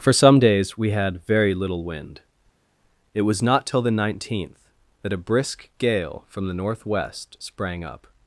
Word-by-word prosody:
For 135 - +5
some 135 +1 +9
days 100 -4 +3
we 110 -1 0
had 95 -4 -3
very 110 -3 +3
little 90 -2 -4
wind; 80 -4 -11 0.9
it 105 - -1
was 105 -1 +1
not 130 +4 +3
till 130 - 0
the 120 - 0
nineteenth 105 - -3 0.4
that 100 - -4
a - - -3
brisk 115 +9 -2
gale - - -1
from 95 -2 -7
the - - -6
northwest 105 +2 -5
sprang 90 -3 -8
up. 75 -6 -14
105 Hz, 165 wpm, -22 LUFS, 95-110 Hz, 0.9 s, some